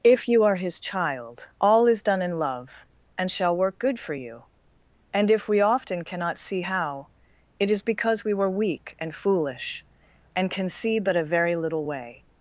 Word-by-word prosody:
If 245 Hz, +1 st, +6 dB
you 230 Hz, -2 st, +6 dB
are 205 Hz, -2 st, +5 dB
his 180 Hz, -2 st, -3 dB
child, 135 Hz, -11 st, -4 dB
all 220 Hz, +4 st, +7 dB
is 230 Hz, -3 st, +5 dB
done 195 Hz, -3 st, +1 dB
in 175 Hz, -2 st, -3 dB
love, 130 Hz, -4 st, -6 dB, 0.3 s
and 185 Hz, 0 st, 0 dB
shall 180 Hz, -2 st, +3 dB
work 190 Hz, +1 st, 0 dB
good 255 Hz, -1 st, -1 dB
for 155 Hz, -, -7 dB
you; 120 Hz, -4 st, -11 dB, 0.7 s
and 205 Hz, +1 st, +2 dB
if 215 Hz, -1 st, +3 dB
we 205 Hz, -1 st, +4 dB
often 205 Hz, -6 st, +1 dB
cannot 170 Hz, -1 st, -4 dB
see 190 Hz, -2 st, -3 dB
how, 160 Hz, -7 st, -3 dB, 0.5 s
it 200 Hz, +1 st, +1 dB
is 205 Hz, -2 st, +2 dB
because 225 Hz, 0 st, 0 dB
we 210 Hz, -, -1 dB
were 195 Hz, -1 st, +1 dB
weak 195 Hz, 0 st, -3 dB
and 160 Hz, 0 st, -6 dB
foolish, 155 Hz, -10 st, -1 dB, 0.5 s
and 185 Hz, 0 st, 0 dB
can 190 Hz, -1 st, -2 dB
see 225 Hz, +4 st, +1 dB
but 190 Hz, -3 st, 0 dB
a 170 Hz, -, +2 dB
very 170 Hz, +2 st, +1 dB
little 160 Hz, -2 st, -3 dB
way." 125 Hz, -5 st, -9 dB
185 Hz, 190 wpm, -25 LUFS, 160-210 Hz, 0.7 s, all